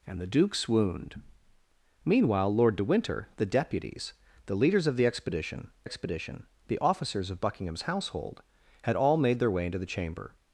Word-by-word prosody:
And 95 -2 -9
the 90 - -7
duke 165 - +3
swooned. 105 -6 0 0.8
Meanwhile, 100 +1 +4
Lord 115 0 +5
de 100 - -1
Winter, - - 0
the - - +1
deputies, - - -2 0.3
the 100 - -3
leaders 175 - +4
of 140 -5 +1
the 125 - +5
expedition 85 -9 -3
expedition, - - -8 0.2
the - - -2
officers 100 -1 0
of 90 - -9
Buckingham's 95 -6 -4
household, 190 +3 -5 0.4
had 115 - 0
all 140 +4 +5
made 125 -5 +3
their 120 -2 +3
way 90 -1 -1
into 90 +2 -4
the 95 - -5
chamber. 85 -3 -7
100 Hz, 165 wpm, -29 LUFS, 90-125 Hz, 0.8 s, Lord